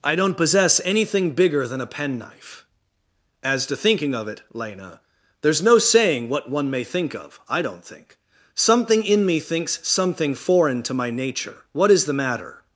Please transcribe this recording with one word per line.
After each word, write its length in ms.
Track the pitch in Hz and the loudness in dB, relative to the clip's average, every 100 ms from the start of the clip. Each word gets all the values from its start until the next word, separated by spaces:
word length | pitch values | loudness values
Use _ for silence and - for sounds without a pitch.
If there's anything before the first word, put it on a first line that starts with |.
"I 120 | 143 | 0
don't 220 | 165 196 - | 0 0 2
possess 440 | 160 196 185 - | 2 4 4 2
anything 480 | 180 208 214 202 180 | 0 0 0 0 0
bigger 360 | 131 185 147 123 | 2 2 2 -4
than 140 | 131 | -8
a 40 | |
penknife. 800 | 123 - 143 123 - - - - _ _ _ _ _ _ _ _ | -10 -8 -6 -6 -10 -20 -20 -20 _ _ _ _ _ _ _ _
As 220 | 135 135 - | -4 -2 -4
to 80 | |
thinking 400 | 135 214 202 147 | 0 2 2 0
of 120 | 120 107 | -4 -6
it, 140 | 104 _ | -12 _
Lena, 480 | 117 110 95 95 85 _ _ _ _ | -12 -10 -12 -18 -20 _ _ _ _
there's 200 | 151 151 | 0 2
no 160 | 202 233 | 4 6
saying 520 | - 226 214 131 117 | 6 4 4 0 -2
what 200 | 143 - | -6 -4
one 200 | 143 139 | -4 -2
may 140 | 131 | -4
think 300 | 117 180 160 | -4 -4 -4
of. 260 | 101 73 - _ | -8 -14 -20 _
I 140 | 143 | -4
don't 220 | 117 87 | -4 -10
think. 340 | - 73 _ _ _ _ _ | -20 -20 _ _ _ _ _
Something 480 | - - 240 220 220 | -2 2 2 2 0
in 220 | 196 208 | 4 2
me 140 | 196 160 | 4 0
thinks 400 | - 165 165 - | -2 -6 -4 -8
something 520 | - - 185 - 151 | -4 -2 -2 -2 -4
foreign 480 | 135 - 185 156 123 | -2 2 2 4 0
to 100 | 117 | -4
my 160 | 127 123 | -4 -4
nature. 540 | 120 131 - - - _ | -4 -6 -6 -12 -16 _
What 200 | - 202 | 0 4
is 140 | 190 | 4
the 80 | 147 | 4
matter?" 500 | 139 131 95 - - _ | -2 -2 -4 -8 -18 _